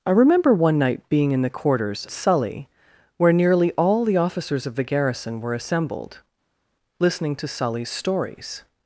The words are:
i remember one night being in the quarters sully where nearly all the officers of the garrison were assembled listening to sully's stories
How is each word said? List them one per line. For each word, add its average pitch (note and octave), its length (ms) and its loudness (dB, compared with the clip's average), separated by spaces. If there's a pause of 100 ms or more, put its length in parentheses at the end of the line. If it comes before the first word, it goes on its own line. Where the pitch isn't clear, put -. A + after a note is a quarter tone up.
i F#3 80 -2
remember C#4+ 400 6
one D#3+ 280 4
night B2+ 300 0
being D3 220 2
in C3 120 0
the B2+ 80 0
quarters A2 600 -2
sully C#3+ 580 -2 (480)
where E3+ 160 4
nearly F3 400 4
all G3+ 320 2
the G#3 120 0
officers E3 500 -2
of B2 80 -6
the C3+ 80 -2
garrison B2+ 580 -2
were A#2+ 140 -4
assembled C#3 640 -4 (800)
listening E3+ 360 0
to D3 120 -8
sully's A#2 440 -4
stories - 720 -6 (220)